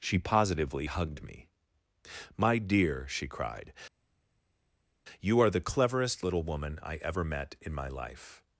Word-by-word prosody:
She 95 - +1
positively 90 - +2
hugged 75 -1 -4
me." - - -17 0.9
My 110 +3 +5
dear," 95 - +2
she - - -3
cried," - - -8 1.5
you 110 +6 +4
are 110 - +8
the 90 - 0
cleverest 125 +1 +2
little 90 -2 0
woman 75 -1 -5
I - - -6
ever 90 -2 -3
met 70 -3 -5
in 80 - -9
my 70 -2 -6
life 65 -1 -11
90 Hz, 140 wpm, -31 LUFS, 75-105 Hz, 1.5 s, are